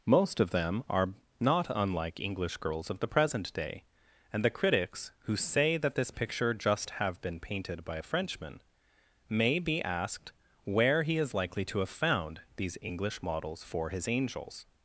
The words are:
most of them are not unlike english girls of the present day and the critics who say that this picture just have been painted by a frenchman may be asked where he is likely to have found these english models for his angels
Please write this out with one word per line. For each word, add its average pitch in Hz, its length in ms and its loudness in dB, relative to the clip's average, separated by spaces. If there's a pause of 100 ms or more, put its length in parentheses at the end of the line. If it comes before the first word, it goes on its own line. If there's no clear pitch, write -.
most 165 340 6
of 98 120 4
them 90 380 0
are 95 240 2 (260)
not 156 300 4
unlike 87 500 0
english 92 380 -2
girls 80 320 -4
of 95 100 -4
the - 80 0
present - 480 2
day - 300 -6 (480)
and 107 140 0
the 120 40 6
critics - 640 0 (100)
who 107 140 0
say 151 420 2
that 147 180 0
this 127 160 0
picture 117 440 0
just 104 380 0
have 95 300 -2
been 85 180 -4
painted 92 440 -6
by 82 140 -6
a 80 60 -6
frenchman - 600 -4 (680)
may 113 300 4
be 160 220 -2
asked 90 500 -4 (320)
where 123 400 4
he 160 140 0
is 147 160 0
likely 95 300 0
to 101 160 -2
have 95 100 0
found 87 520 -2 (140)
these 92 260 -4
english 92 400 -4
models 80 420 -4
for 80 260 -2
his 90 180 -4
angels 117 580 -4 (180)